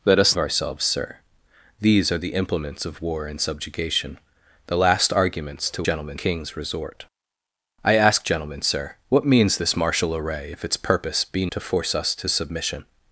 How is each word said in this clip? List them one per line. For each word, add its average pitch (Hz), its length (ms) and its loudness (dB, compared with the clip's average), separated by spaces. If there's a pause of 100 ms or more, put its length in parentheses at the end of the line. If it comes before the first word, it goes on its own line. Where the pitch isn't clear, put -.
Let 95 140 8
us - 200 4
ourselves, 73 480 -4
sir. - 320 -4 (640)
These 101 320 4
are 85 40 -2
the 82 160 -6
implements 82 520 -4
of 80 160 -10
war 80 260 -4
and 76 140 -8
subjugation; 76 760 -4 (500)
the 87 100 0
last 90 340 4
arguments 85 600 -2
to - 120 -6
gentlemen 78 380 -4
kings 82 400 -4
resort. 78 480 -8 (800)
I 107 100 6
ask 107 300 6
gentlemen, 76 380 -4
sir, 73 340 -4 (140)
what 135 140 4
means 123 320 6
this - 200 -2
martial 82 400 0
array, 76 340 -6
if - 140 -10
its - 120 -2
purpose - 480 0
be 92 260 -2
to - 100 -4
force - 340 -2
us 76 200 -2
to - 140 -6
submission? 80 580 -4 (260)